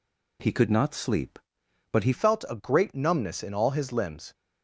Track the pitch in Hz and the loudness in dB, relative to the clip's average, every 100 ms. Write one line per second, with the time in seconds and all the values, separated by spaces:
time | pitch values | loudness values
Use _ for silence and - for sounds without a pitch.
0 | _ _ _ _ 110 - 107 107 143 - | _ _ _ _ -2 2 4 4 2 -2
1 | - 98 65 - _ _ _ _ _ 113 | -2 -2 -2 -12 _ _ _ _ _ 0
2 | 104 127 214 220 - 113 - 143 208 139 | 2 2 2 2 -4 -10 0 2 2 -2
3 | 147 175 95 - 95 101 120 143 135 120 | 0 0 -2 -6 -8 -2 0 0 -2 -4
4 | 90 76 - _ _ _ | -4 -8 -16 _ _ _